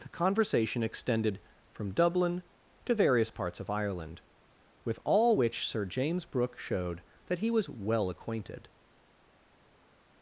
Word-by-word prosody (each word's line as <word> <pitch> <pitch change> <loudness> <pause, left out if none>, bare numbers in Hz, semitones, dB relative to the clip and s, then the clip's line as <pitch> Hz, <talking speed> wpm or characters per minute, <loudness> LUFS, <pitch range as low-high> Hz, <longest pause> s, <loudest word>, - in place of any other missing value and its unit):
The - - -15
conversation 175 - +2
extended 110 -2 0 0.3
from 100 -3 -7
Dublin 175 - +3 0.4
to 240 - +3
various 125 - +4
parts 90 -5 -5
of - - -8
Ireland, 95 -6 -4 0.6
with 115 -1 -3
all 225 +2 +5
which 115 - +1
Sir 105 -3 -2
James 150 - -1
Brooke 125 -5 -2
showed 90 -2 -4 0.2
that 180 -1 -2
he 225 +2 +1
was 220 -3 +2
well 110 -2 0
acquainted. 110 +3 -8
115 Hz, 130 wpm, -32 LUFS, -, 0.6 s, all